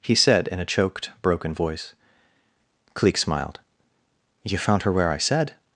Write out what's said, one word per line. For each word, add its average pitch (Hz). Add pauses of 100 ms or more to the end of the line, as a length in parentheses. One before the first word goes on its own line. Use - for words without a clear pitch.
he 117
said -
in 92
a 87
choked, - (100)
broken 85
voice. 80 (1000)
Cleek -
smiled. - (840)
"You 98
found 101
her 101
where 90
I 76
said?" 147 (220)